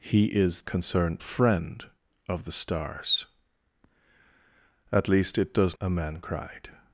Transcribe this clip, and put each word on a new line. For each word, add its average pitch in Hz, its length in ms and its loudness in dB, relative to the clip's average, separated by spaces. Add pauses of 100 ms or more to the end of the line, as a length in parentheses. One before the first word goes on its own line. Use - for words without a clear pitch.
He 107 320 2
is 95 300 2
concern 87 520 -2
Friend - 640 0 (440)
of 90 160 -6
the 82 80 -8
Stars!" - 720 -2 (1700)
"At 101 160 2
least 95 300 4
it 98 160 0
does," 92 260 4
a 95 80 -2
man 80 320 -4
cried. - 560 -10 (180)